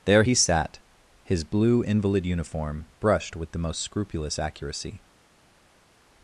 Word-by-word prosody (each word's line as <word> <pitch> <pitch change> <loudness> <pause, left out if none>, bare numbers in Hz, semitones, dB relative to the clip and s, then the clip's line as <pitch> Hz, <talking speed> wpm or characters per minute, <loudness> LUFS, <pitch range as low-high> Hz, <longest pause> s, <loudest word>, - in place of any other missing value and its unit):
There 105 +3 +8
he 125 +3 +4
sat, 85 - +4 0.5
his 90 -4 -1
blue 115 +8 +3
invalid 100 -3 +1
uniform 80 -3 -5
brushed - - +2
with 80 0 -10
the - - -6
most 85 -1 -4
scrupulous 85 -8 -4
accuracy. - - -7
90 Hz, 125 wpm, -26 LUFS, 80-105 Hz, 0.5 s, There